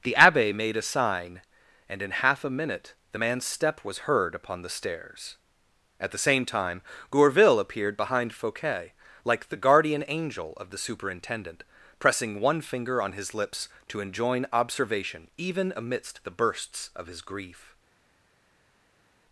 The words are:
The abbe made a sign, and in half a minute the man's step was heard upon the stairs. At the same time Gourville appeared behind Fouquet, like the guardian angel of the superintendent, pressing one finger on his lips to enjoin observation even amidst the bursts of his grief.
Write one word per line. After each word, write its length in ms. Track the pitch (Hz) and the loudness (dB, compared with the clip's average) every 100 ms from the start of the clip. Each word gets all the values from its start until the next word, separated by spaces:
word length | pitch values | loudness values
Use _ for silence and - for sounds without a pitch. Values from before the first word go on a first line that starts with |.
The 120 | 127 | 0
abbe 360 | 123 175 151 107 | 8 8 8 2
made 260 | 104 110 110 | 2 -2 -2
a 40 | |
sign, 600 | - 147 117 92 87 90 _ _ _ _ _ | -2 2 2 0 -4 -14 _ _ _ _ _
and 140 | 98 | -6
in 100 | 98 | -4
half 320 | - 131 135 | 2 2 2
a 60 | 143 | -2
minute 460 | 127 156 90 - _ _ | -4 -4 -6 -8 _ _
the 80 | 107 | -4
man's 280 | 117 123 | -2 -2
step 380 | - - 156 - | -4 0 -2 -2
was 240 | 101 95 - | -10 -8 2
heard 280 | 131 87 | 2 2
upon 280 | 82 - 90 | -4 -8 -10
the 60 | 90 | -8
stairs. 680 | - 98 82 - - - - _ _ _ _ _ _ | -6 -6 -8 -12 -16 -18 -18 _ _ _ _ _ _
At 140 | 98 | -6
the 120 | 101 | 0
same 200 | 151 135 | 2 2
time 380 | 123 113 90 90 - - - | 2 -2 -2 -6 -12 -20 0
Gourville 480 | 139 143 165 214 113 | 6 6 8 6 6
appeared 380 | 98 113 104 104 | 2 -2 -2 -2
behind 360 | 104 127 120 | -2 0 -2
Fouquet, 600 | - 113 - 156 101 85 _ - - | -4 -6 -4 -4 -4 -8 _ -20 -8
like 240 | 120 117 - | -2 -2 -2
the 80 | 104 | 0
guardian 480 | 127 147 156 147 143 | 6 8 6 -2 -4
angel 460 | 156 160 98 80 - | -6 -6 -8 -10 -12
of 140 | 95 | -12
the 80 | 98 | -10
superintendent, 840 | - 110 98 90 - 113 90 82 - _ - _ | -8 -6 -6 -8 -8 -8 -8 -16 -20 _ -20 _
pressing 400 | 147 - 117 101 | 2 4 -4 0
one 220 | 120 160 | 0 0
finger 420 | - 127 120 127 | -4 -6 -2 -2
on 100 | 98 | -2
his 220 | 98 95 | -4 -8
lips 340 | 107 101 - - - - | -4 -4 -4 -12 -14 -10
to 100 | 107 | -8
enjoin 480 | 98 95 120 127 131 | -6 -2 0 0 0
observation 760 | 117 120 - 117 107 95 80 82 - | 0 0 -2 -2 -2 -4 -12 -18 -10
even 360 | 180 180 190 | -6 -4 -4
amidst 480 | - 117 123 - - | -6 -6 -6 -8 -14
the 80 | 101 | -14
bursts 600 | 87 113 - - - - | -2 -2 -2 -12 -12 -12
of 140 | - 85 | -14 -14
his 120 | 85 | -14
grief. 540 | - 98 92 87 - _ _ _ _ _ _ _ _ _ _ _ _ _ _ _ _ | -10 -10 -10 -18 -20 _ _ _ _ _ _ _ _ _ _ _ _ _ _ _ _